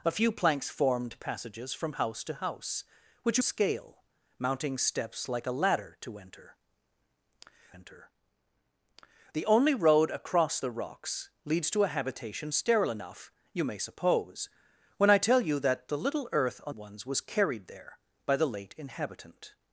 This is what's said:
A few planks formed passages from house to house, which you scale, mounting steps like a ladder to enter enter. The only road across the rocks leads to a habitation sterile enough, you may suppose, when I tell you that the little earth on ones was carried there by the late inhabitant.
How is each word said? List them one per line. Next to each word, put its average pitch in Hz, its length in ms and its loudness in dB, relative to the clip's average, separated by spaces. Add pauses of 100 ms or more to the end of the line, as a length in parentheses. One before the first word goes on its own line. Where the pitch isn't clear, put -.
A 170 80 4
few 226 200 2
planks 156 400 2
formed 123 480 0
passages 117 560 -8
from 151 180 -6
house 113 300 -2
to 156 100 -6
house, - 520 -6 (360)
which 226 160 0
you 254 60 2
scale, - 640 -2 (380)
mounting 131 400 -2
steps - 500 -4
like 120 160 -4
a 127 60 -2
ladder 131 500 0
to 107 160 -10
enter - 380 -18 (1160)
enter. - 380 -20 (1200)
The 160 140 -2
only 254 260 6
road 156 380 6
across 156 500 0
the 127 120 -2
rocks - 580 -8 (160)
leads 156 240 0
to 208 140 2
a 151 100 0
habitation 131 580 -4
sterile 202 400 2
enough, 101 400 -10 (220)
you 175 100 0
may 110 140 -2
suppose, 127 720 0 (480)
when 202 120 6
I 202 80 8
tell 240 220 4
you 151 220 0
that 127 260 0
the 147 100 -2
little 262 360 -4
earth 131 320 0
on - 100 -6
ones 104 320 -12
was 135 160 -2
carried 135 460 -2
there - 320 -16 (260)
by 139 120 4
the 147 100 2
late 101 320 -6
inhabitant. - 760 -10 (200)